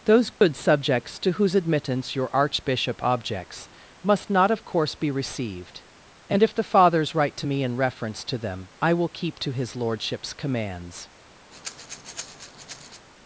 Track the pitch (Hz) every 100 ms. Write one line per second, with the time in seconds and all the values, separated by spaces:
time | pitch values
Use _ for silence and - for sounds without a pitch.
0 | - 226 233 - 185 135 - 147 135 123
1 | - - 190 175 202 190 165 151 - 127
2 | - 139 131 135 143 - - 127 - -
3 | 123 123 - 98 87 - - - - -
4 | 190 202 - 196 196 220 - 175 151 -
5 | 151 135 131 - 117 90 90 - - -
6 | - - - 202 220 - - 202 180 165
7 | 151 160 143 - 143 139 127 120 131 -
8 | 113 104 - 120 104 92 92 - 160 170
9 | 170 - 170 - 147 127 123 123 117 113
10 | - 117 - - 143 123 104 90 87 -
11 | - - - - - - - - - -
12 | - - - - - - - - - -
13 | - -